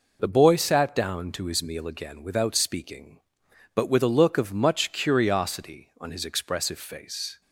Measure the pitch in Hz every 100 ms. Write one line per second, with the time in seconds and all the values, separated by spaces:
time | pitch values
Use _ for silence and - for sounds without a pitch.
0 | _ _ 98 113 156 165 - 147 143 -
1 | 98 90 90 87 90 85 85 82 82 80
2 | 76 73 78 98 113 - - 90 - 73
3 | 73 73 _ _ _ _ _ - 123 131
4 | 120 120 165 151 104 98 139 160 - -
5 | 151 131 107 98 87 - - 73 - _
6 | 82 82 82 - - 87 - 80 - 76
7 | - - - - _